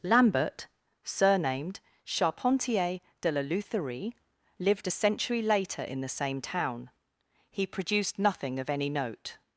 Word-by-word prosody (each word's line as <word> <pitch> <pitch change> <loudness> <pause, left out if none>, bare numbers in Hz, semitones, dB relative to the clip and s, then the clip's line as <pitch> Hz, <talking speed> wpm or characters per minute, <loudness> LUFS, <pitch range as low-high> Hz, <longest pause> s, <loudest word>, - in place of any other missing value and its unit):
Lambert, 230 +4 +4 0.4
surnamed 180 -3 +2 0.2
"Charpentier 200 -2 +1 0.2
de 170 - +2
la 145 -2 0
Lutherie," 175 - -3 0.4
lived 195 +1 +1
a - - +1
century 215 +5 +1
later 210 -4 +1
in 130 +1 -5
the 130 - -4
same 135 0 -2
town. 125 -5 -3 0.6
He 195 - -1
produced 200 +2 0
nothing 145 -11 +1
of 130 - -5
any 145 0 0
note. 135 -6 -5
180 Hz, 125 wpm, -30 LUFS, 140-205 Hz, 0.6 s, Lambert